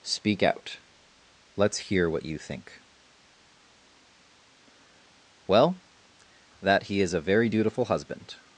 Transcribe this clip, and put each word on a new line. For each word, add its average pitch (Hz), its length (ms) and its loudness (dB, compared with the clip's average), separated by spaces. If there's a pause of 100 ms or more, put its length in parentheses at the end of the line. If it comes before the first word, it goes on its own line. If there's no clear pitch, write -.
Speak - 380 -2
out. - 380 -2 (760)
Let's - 340 -2
hear 87 200 2
what 76 160 -4
you 76 140 -8
think." - 420 -14 (2750)
"Well, 139 320 4 (840)
that 95 240 2
he 98 180 -2
is 90 120 0
a 85 80 0
very 104 280 2
dutiful 110 400 0
husband." - 500 -6 (200)